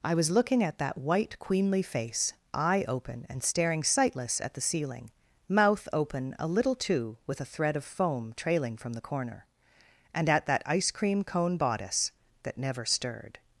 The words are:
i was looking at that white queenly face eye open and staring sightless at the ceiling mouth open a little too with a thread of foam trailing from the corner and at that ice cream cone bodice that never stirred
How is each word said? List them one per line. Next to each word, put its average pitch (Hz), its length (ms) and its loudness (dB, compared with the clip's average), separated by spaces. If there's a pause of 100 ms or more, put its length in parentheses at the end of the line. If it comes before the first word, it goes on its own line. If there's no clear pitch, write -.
i 165 120 0
was 165 160 4
looking 240 320 4
at 156 160 -2
that - 180 -2
white 170 400 0
queenly 190 460 2
face - 500 -2 (200)
eye 170 340 2
open 120 420 -6
and 131 140 -6
staring 165 400 0
sightless - 580 0
at - 140 -8
the 135 60 -6
ceiling 127 500 -4 (360)
mouth 208 460 4
open 135 460 -2
a 160 80 -2
little 240 280 2
too 117 420 -2 (100)
with 143 120 -4
a 139 60 -6
thread 151 300 -2
of 143 100 -4
foam 127 500 -2
trailing 143 420 0
from 120 160 -8
the 113 80 -8
corner 120 460 -6 (680)
and 156 140 2
at 147 160 4
that 139 200 2
ice 175 260 0
cream 202 320 0
cone 175 340 0
bodice 113 580 0 (300)
that - 160 -8
never 127 260 -4
stirred 113 540 -4 (220)